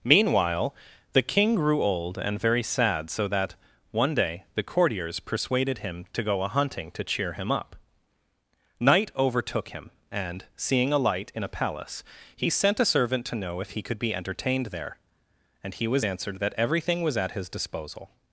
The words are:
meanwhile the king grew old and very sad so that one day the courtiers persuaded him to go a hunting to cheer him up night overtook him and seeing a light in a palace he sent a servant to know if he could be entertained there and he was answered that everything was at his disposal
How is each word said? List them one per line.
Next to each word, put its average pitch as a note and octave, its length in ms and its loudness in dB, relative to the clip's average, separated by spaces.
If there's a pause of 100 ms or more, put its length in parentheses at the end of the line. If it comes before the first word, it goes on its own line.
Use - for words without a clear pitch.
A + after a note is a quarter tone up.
meanwhile A#2+ 680 4 (400)
the C3 80 6
king G#3+ 340 2
grew D3+ 280 2
old F#2 340 0
and G#2 220 -2
very A#2 240 2
sad F2+ 460 0
so G#2 180 -2
that F#2+ 280 0 (360)
one C3 240 2
day E2+ 300 0 (100)
the G#2 80 0
courtiers G#2 560 0
persuaded B2+ 600 -2
him F2 340 -6
to A#2 100 -2
go G2+ 180 0
a G2 60 0
hunting G#2+ 440 -2
to - 120 -6
cheer F#2 300 -4
him G2 180 -4
up - 240 -4 (1040)
night E3 380 4
overtook B2 520 0
him D2+ 220 -10 (180)
and F#2+ 360 -4 (100)
seeing C3 380 2
a D3 40 4
light G#2+ 380 2
in A2 80 -2
a G2 60 -4
palace - 560 -6 (280)
he - 160 -2
sent G3 300 2
a - 60 4
servant B2 400 2
to - 100 -4
know F2+ 240 -2
if F#2+ 120 -4
he G#2+ 100 -4
could G2+ 180 -4
be A2 160 -2
entertained B2+ 520 -2
there E2 300 -6 (640)
and F#2+ 120 -6
he A2+ 160 -2
was B2+ 160 2
answered F#2+ 380 -4
that G2+ 180 0
everything D#3+ 420 0
was D#3 160 0
at F#2+ 160 0
his G2 160 -4
disposal F2 640 -8 (220)